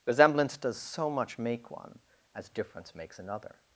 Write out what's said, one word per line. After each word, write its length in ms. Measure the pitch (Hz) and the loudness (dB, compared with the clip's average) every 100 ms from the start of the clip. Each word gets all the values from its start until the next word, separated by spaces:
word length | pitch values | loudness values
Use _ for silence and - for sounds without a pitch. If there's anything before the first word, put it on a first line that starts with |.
Resemblance 520 | - 120 151 147 139 - | 2 8 8 8 0 0
does 200 | 123 110 | -4 -4
so 320 | - - 151 | -10 -4 -2
much 280 | 143 113 - | -2 -4 -2
make 340 | 117 117 - | -2 -4 -6
one 280 | - - - _ _ _ | -16 -16 -20 _ _ _
as 140 | 107 95 | -16 -10
difference 460 | - - 85 85 | -8 -6 -10 -16
makes 240 | 82 80 - | -14 -14 -14
another. 360 | 92 104 - - _ | -10 -10 -10 -20 _